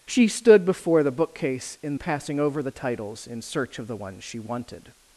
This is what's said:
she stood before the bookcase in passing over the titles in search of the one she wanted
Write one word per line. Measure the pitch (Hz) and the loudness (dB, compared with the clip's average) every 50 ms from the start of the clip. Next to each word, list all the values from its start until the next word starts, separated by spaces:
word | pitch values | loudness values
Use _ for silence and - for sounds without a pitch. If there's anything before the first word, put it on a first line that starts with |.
| _ | _
she | - - 254 240 | 0 4 4 4
stood | 208 - - - 240 214 208 175 | 4 2 4 8 8 8 10 8
before | 185 180 - - 175 165 156 147 | 2 -2 0 0 4 4 4 4
the | 143 | 4
bookcase | 127 135 165 - - - 170 139 131 123 - - - _ | 2 0 -2 -2 -2 -4 -4 -4 -4 -4 -8 -12 -14 _
in | - 147 143 | -6 -6 -6
passing | 135 - 175 151 139 - - 147 143 | -4 -4 -4 -4 -4 -4 -6 -2 0
over | 147 147 135 151 | 0 0 -2 -4
the | 135 135 | -6 -6
titles | - - - 127 120 107 107 101 110 - - | -8 -6 -4 -4 -4 -4 -6 -10 -12 -14 -14
in | 127 120 113 | -12 -12 -12
search | 110 - - 160 127 - - - | -12 -6 -4 -4 -4 -4 -8 -12
of | 117 | -10
the | 107 117 | -10 -10
one | 101 101 95 95 98 | -8 -10 -12 -12 -14
she | - - - 117 | -16 -12 -12 -12
wanted | 107 110 117 123 117 - - 82 - - - _ _ _ _ | -8 -8 -8 -8 -8 -10 -16 -18 -20 -20 -20 _ _ _ _